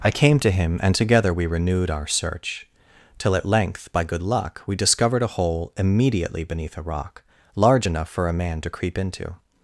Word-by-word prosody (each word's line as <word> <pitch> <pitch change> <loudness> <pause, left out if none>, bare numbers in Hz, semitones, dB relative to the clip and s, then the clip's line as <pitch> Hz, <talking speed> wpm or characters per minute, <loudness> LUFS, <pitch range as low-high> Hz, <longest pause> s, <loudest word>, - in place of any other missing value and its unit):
I 105 - +5
came 145 +5 +5
to 115 - +3
him, 90 -3 0
and 95 -1 +3
together 115 -4 +4
we 85 0 -1
renewed 85 +1 -1
our 75 -1 -5
search, - - -3 0.5
till 95 - +1
at - - -1
length, 105 -1 0
by 85 - 0
good 85 +1 -5
luck, 95 - -3
we 100 - -3
discovered 120 +5 +4
a 120 - +2
hole 85 -4 -3
immediately 100 -4 +1
beneath 80 -1 -8
a - - -10
rock, 75 -3 -9 0.3
large 115 +2 +5
enough 80 -2 -3
for 90 -1 -2
a 85 - -2
man 85 -2 -4
to 85 - -6
creep 90 0 -6
into. 95 -2 -6
90 Hz, 200 wpm, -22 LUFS, 85-105 Hz, 0.5 s, I